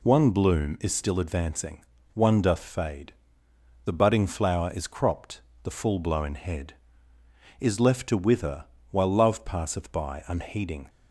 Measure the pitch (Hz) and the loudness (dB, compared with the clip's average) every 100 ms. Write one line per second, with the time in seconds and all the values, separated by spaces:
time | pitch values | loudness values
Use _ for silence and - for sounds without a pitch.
0 | 117 143 139 98 98 82 73 - 98 - | 4 4 6 4 4 2 0 -4 -4 -4
1 | 107 92 82 90 82 78 82 76 _ _ | -2 -2 -2 -2 -4 -6 -10 -14 _ _
2 | _ 110 110 110 92 85 - - 78 71 | _ 0 4 4 4 0 -4 -8 -8 -10
3 | 73 _ _ _ _ _ _ _ - 82 | -18 _ _ _ _ _ _ _ -8 2
4 | 104 110 95 - 98 87 87 - - - | 4 4 0 0 0 2 -2 -6 -10 -2
5 | 127 76 - - _ - - - 117 95 | -2 -2 -10 -20 _ -14 -12 -4 -2 -2
6 | 82 78 73 73 92 78 71 - _ _ | -2 -2 -4 -8 -8 -8 -10 -20 _ _
7 | _ _ _ _ - - 127 101 123 131 | _ _ _ _ -20 -2 -2 4 2 2
8 | - 104 95 120 76 69 - _ _ 98 | -2 0 2 2 0 -8 -16 _ _ 0
9 | 95 101 113 104 - 90 80 95 - 80 | 2 4 2 2 -6 -6 -6 -8 -8 -8
10 | 73 71 - 85 - 107 92 73 65 _ | -6 -10 -8 -8 -6 -8 -8 -10 -14 _
11 | _ | _